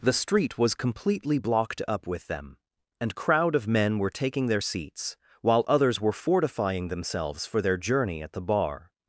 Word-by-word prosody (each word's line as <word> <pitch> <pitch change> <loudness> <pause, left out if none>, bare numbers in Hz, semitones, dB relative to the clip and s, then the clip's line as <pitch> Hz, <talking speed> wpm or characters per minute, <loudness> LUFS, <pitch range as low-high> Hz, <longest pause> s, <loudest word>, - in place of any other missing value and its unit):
The 130 +2 +4
street 200 - +2
was 115 -2 +4
completely 145 - -1
blocked 115 -4 0
up 105 -5 -4
with 90 -1 -6
them, 70 -2 -8 0.4
and 110 -6 -3
crowd 165 0 +3
of 120 -8 +1
men 110 -1 +3
were 100 -1 0
taking 130 -1 -2
their 110 -4 +1
seats, 90 -6 -4 0.3
while 115 +1 +5
others 130 -8 +4
were 110 0 +3
fortifying 105 - 0
themselves 85 -3 -4
for 110 - 0
their 95 -2 +2
journey 100 - 0
at 75 - -12
the 95 - -7
bar. 90 -8 -1
110 Hz, 180 wpm, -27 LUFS, 95-130 Hz, 0.4 s, while